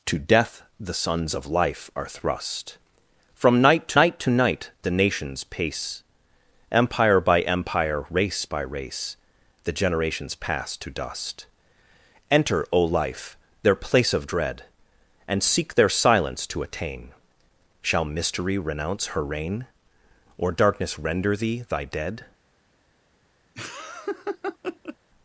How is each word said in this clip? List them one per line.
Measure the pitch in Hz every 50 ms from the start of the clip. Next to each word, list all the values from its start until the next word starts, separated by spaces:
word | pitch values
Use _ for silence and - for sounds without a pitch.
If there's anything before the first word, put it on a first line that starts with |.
| _
To | - - 78
Death | 69 - 113 113 120 - - - - _ _
the | _ 104 90 85
sons | - - 87 82 85 82 76 -
of | 78 69
Life | 69 78 87 87 76 73 - - - _
are | 73 69
thrust; | - - - - 80 65 - - - - - - - - _ _ _ _ _ _ _ _ _ _ _ _
From | _ - 127 120 120
night | 127 139 160 160 - -
to | -
night | 143 160 175 175 -
to | - 135
night | 120 123 127 110 80 - - - _ _
the | - 95
nations | 90 92 98 101 - - - 69 67 - -
pace; | _ - - 87 76 - - - - - - _ _ _ _ _ _ _ _ _ _ _ _ _ _
Empire | - 113 127 120 - - 113 107 98 92
by | 85 92 87 87
empire, | 90 85 90 90 90 - - 87 80 78 76 73 73 -
race | 82 90 101 95 - - -
by | _ 80 76
race, | 69 65 71 71 67 64 - - - - - _ _ _ _ _ _ _ _ _ _
The | - 78
generations | - 98 90 85 80 80 80 - - 73 67 -
pass | _ - - 80 69 - - -
to | - - -
dust. | 67 - 65 60 - - - - - - - _ _ _ _ _ _ _ _ _ _ _ _ _ _ _ _ _
Enter, | 143 151 147 - 104 80 - _
O | - 90
Life! | 87 82 85 82 76 67 64 - - - - _ _ _ _ _ -
their | 107 95
place | - - - - 131 117 - -
of | 82 71
dread, | - - 85 78 69 62 - - _ _ _ _ _ _ _ _ _ _ _ _
And | - 98 98 -
seek | - - 180 156 - -
their | - 113 95
silence | - - - 127 117 101 78 67 65 - -
to | - - 80 69
attain: | - - - 87 76 67 64 64 - - _ _ _ _ _ _ _ _ _ _ _ _ _
Shall | - - - 87 80
Mystery | 76 73 82 82 - - - 90 92 98
renounce | 98 87 78 76 73 76 85 101 104 -
her | - - 82 76
reign, | 71 76 76 78 82 98 117 131 - _ _ _ _ _ _ _ _ _ _ _ _ _
Or | - - 90
darkness | 85 - 110 104 101 - 90 - - -
render | 76 78 85 92 90 104 104
thee | 101 113 113 117 120 120 _
thy | 80 73 71
dead? | 67 - 78 76 87 110 113 - - _ _ _ _ _ _ _ _ _ _ _ _ _ _ _ _ _ _ _ _ _ _ _ _ _ - - - - 554 622 - 1077 679 - - 359 - - 415 349 _ - 392 - _ - 370 339 _ _ 320 247 _ _ _ _ _